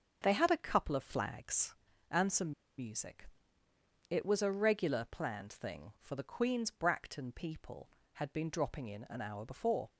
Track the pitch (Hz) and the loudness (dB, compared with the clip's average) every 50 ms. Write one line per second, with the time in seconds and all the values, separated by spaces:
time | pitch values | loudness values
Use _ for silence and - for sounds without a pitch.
0 | _ _ _ _ - 196 202 214 330 339 349 - - - - 196 - - 147 135 | _ _ _ _ 2 4 6 6 6 6 4 2 2 4 4 4 4 4 0 0
1 | - - - 131 101 90 80 73 - - - - - - - _ _ _ _ _ | 0 0 -2 -2 -2 -2 -4 -8 -6 -4 -2 -2 -2 -2 -6 _ _ _ _ _
2 | _ _ - 170 190 196 - - 190 156 143 _ _ _ _ - 127 110 104 - | _ _ 2 2 4 4 2 0 0 -2 -4 _ _ _ _ -8 -8 -4 -4 -6
3 | - 98 - - - - - _ _ _ _ _ _ _ _ _ _ _ _ _ | -6 -6 -12 -14 -16 -18 -18 _ _ _ _ _ _ _ _ _ _ _ _ _
4 | _ - 175 180 - 190 208 190 208 202 196 196 208 220 214 208 180 156 139 113 | _ 0 0 0 4 4 2 4 4 2 2 4 4 4 4 4 4 2 2 2
5 | 117 - - - 165 127 107 101 101 104 - - - 104 82 76 73 104 - _ | 0 -4 -4 -4 -2 -2 -2 -4 -8 -10 -10 -6 -6 -6 -6 -6 -10 -14 -16 _
6 | - - 147 131 131 - - - 240 247 254 240 233 - _ _ 165 175 165 - | -10 -8 -6 -6 -6 -8 -2 0 0 2 2 0 -2 -4 _ _ 2 2 2 2
7 | - - - - 131 123 - - - 165 156 - - - - - - - - _ | -6 -12 -10 -8 -8 -8 -6 -6 -6 -6 -6 -8 -10 -12 -12 -12 -12 -16 -20 _
8 | _ _ _ - 151 139 _ 160 160 160 - 170 147 - - - 131 107 101 104 | _ _ _ -6 -6 -4 _ -4 -4 -2 0 0 0 0 0 -6 -6 -6 -8 -8
9 | 120 - - 123 107 104 104 104 110 131 - - - 233 220 135 107 - _ | -10 -10 -8 -6 -6 -4 -4 -6 -6 -8 -8 -2 0 2 2 2 -2 -6 _